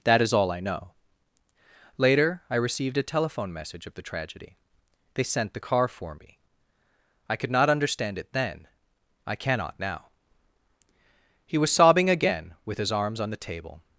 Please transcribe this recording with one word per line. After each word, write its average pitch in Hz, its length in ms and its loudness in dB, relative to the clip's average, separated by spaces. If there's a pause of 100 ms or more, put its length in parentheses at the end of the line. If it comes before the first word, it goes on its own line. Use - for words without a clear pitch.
That 117 180 6
is 110 120 2
all 98 180 4
I 87 80 -8
know. 92 320 -8 (1040)
Later 143 520 2
I 127 60 -4
received 127 420 -2
a 139 60 0
telephone 147 500 -4
message 82 320 -12
of - 80 -16
the - 80 -12
tragedy. - 540 -12 (600)
They 131 80 0
sent 113 300 -4
the 123 60 -12
car 123 300 0
for 82 260 -12
me. 73 240 -20 (880)
I 113 80 -2
could 120 160 -4
not 135 180 4
understand 131 480 0
it - 140 -10
then; 85 360 -6 (600)
I 107 80 -4
cannot 120 420 -2
now." 92 300 -8 (1400)
He 156 120 -2
was 151 120 2
sobbing 175 380 8
again 87 460 0 (100)
with 107 140 -6
his 107 160 -2
arms 107 260 -2
on 107 100 -2
the 107 140 -10
table. 82 380 -12 (160)